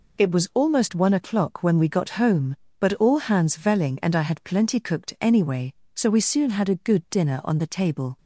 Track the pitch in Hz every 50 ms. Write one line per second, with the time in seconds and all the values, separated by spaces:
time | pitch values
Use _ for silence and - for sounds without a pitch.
0 | _ _ _ - 202 185 170 180 170 - _ 254 285 320 311 269 226 - - 170
1 | 185 196 202 185 - - - 220 160 - _ - - 175 170 165 160 156 - 185
2 | - - - 196 240 240 196 156 135 131 139 - - - _ _ 202 190 202 -
3 | 220 240 277 302 - - 208 185 165 156 - 160 - 208 208 202 160 135 131 -
4 | - 170 165 165 151 151 160 - _ - 180 196 226 214 - 233 _ - 170 143
5 | - - - _ - 226 233 220 175 139 131 127 127 131 _ _ - _ _ -
6 | - 226 202 226 202 - - 294 294 262 202 196 202 190 196 175 _ - 220 180
7 | - _ - 202 165 143 131 139 - - 156 151 160 - - - 190 170 147 -
8 | 131 131 131 _ _